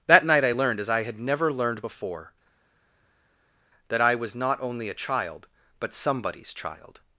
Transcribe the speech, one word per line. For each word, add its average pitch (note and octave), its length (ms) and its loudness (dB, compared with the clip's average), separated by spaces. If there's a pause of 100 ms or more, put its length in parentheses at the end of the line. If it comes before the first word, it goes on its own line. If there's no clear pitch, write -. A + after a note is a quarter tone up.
That D#3+ 180 8
night D3+ 200 6
I B2 60 4
learned A#2+ 300 0
as G#2 100 -4
I A2+ 140 2
had A2 160 -8
never D3 320 0
learned A#2+ 300 -2
before, F2 540 -10 (1500)
that A#2 120 -2
I A#2+ 140 6
was A#2 200 -4
not B2+ 280 -2
only A#2+ 260 -6
a F#2+ 60 -8
child, F2 540 -6 (300)
but A2+ 160 -8
somebody's G#2+ 600 -4
child. - 460 -12 (180)